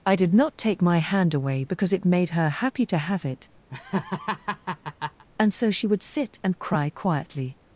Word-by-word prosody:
I 195 0 +4
did 185 -2 +2
not 280 +7 +4
take 210 -5 0
my 175 -1 +4
hand 170 0 +2
away 135 -1 -1
because 185 +7 +1
it 195 0 -1
made 180 -1 +3
her 165 -1 +1
happy 250 - -1
to 190 -3 +1
have 175 +4 -2
it, 130 -3 -7 1.9
and 210 -2 +5
so 230 -3 +4
she 205 +3 +1
would 210 -2 +1
sit 285 -6 +2
and 185 -2 0
cry 150 0 -2
quietly. 140 -7 -4
180 Hz, 180 wpm, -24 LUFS, 155-205 Hz, 1.9 s, and